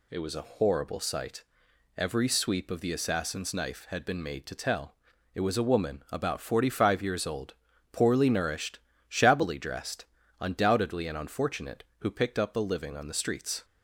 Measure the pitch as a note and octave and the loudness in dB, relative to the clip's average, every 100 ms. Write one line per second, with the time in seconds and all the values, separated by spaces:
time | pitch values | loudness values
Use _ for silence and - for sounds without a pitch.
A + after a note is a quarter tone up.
0 | _ E2+ D#2 D2+ - - G#2+ E2 D2+ - | _ -8 -6 -8 -10 0 2 2 -2 -6
1 | - D2 C2 - _ _ _ _ _ - | -4 -4 -6 -12 _ _ _ _ _ -4
2 | F#2 A#2 B2+ - - F#2 - F2 F2+ D#2+ | 0 0 2 2 2 -2 -2 -6 -4 -4
3 | - E2 D#2+ G2 F2+ F#2+ C#2+ B1+ - F2+ | -2 -2 -2 -6 -4 -4 -6 -8 -8 -8
4 | - F2+ D2+ C#2 - - - G2+ D2+ _ | -4 -6 -4 -8 -10 -6 -2 -2 -6 _
5 | _ _ _ - F#2+ G2+ A#2+ B2 D#2+ C2+ | _ _ _ -2 0 0 2 2 2 -6
6 | - E2+ F#2 - - A2+ C3 - G#2+ F#2+ | -10 -4 -2 -4 0 2 2 4 4 4
7 | G2 F2+ E2+ C#2+ C2+ _ _ _ _ - | 0 -2 -4 -6 -10 _ _ _ _ 4
8 | A#2 B2+ C3+ G#2 E2+ D#2 - - _ _ | 6 6 6 4 0 -4 -8 -12 _ _
9 | _ - A#2 - F#2+ C#2+ C#2+ C2 - - | _ 6 6 8 2 -2 -6 -8 -8 -12
10 | - _ _ _ F#2 F2 G2+ A2+ F#2 E2+ | -16 _ _ _ -6 2 4 4 2 -2
11 | E2 D2+ D2+ - D2+ - C#2 A#1+ - _ | -4 -6 -8 -4 -4 -4 -10 -12 -18 _
12 | G#2 - B2 - G#2 A#2 G2+ F2+ D#2 C#2+ | -6 0 0 0 -2 -2 -2 -2 -4 -8
13 | D2 - - E2+ - - _ _ | -6 -4 -4 -6 -6 -8 _ _